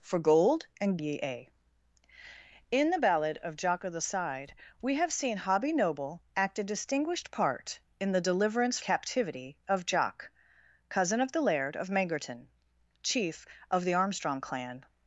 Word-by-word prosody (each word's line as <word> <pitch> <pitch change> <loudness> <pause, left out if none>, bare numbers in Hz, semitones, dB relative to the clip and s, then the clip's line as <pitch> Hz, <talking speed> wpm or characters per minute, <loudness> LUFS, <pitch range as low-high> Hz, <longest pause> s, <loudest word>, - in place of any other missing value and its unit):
For 180 - -1
gold 165 - +6
and 200 -2 +1
ye 150 -2 -4
a'." 130 -4 -6 1.2
In 290 +6 +4
the 370 - +2
ballad 155 - +3
of 165 -3 -7
"Jock 180 +2 0
o' 185 - -3
the 165 -1 -7
Side," 160 -7 -3 0.3
we 270 +4 0
have 345 +1 +1
seen 255 -9 0
Hobbie 195 +11 +1
Noble 155 - 0 0.2
act 195 +1 +1
a 210 - -1
distinguished 275 - -2
part - - -2 0.2
in 195 -1 -1
the 185 - +3
deliverance 215 +7 +2
captivity 140 - -2
of 195 -2 +1
Jock, - - 0 0.6
cousin 200 +5 +2
of 260 0 +1
the 325 - 0
Laird 145 - +1
of 190 - -5
Mangerton, 160 - -2 0.5
chief 185 -11 0 0.3
of 180 -1 +2
the 180 - +2
Armstrong 180 -7 0
clan. 125 -1 -7
185 Hz, 155 wpm, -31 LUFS, 155-230 Hz, 1.2 s, gold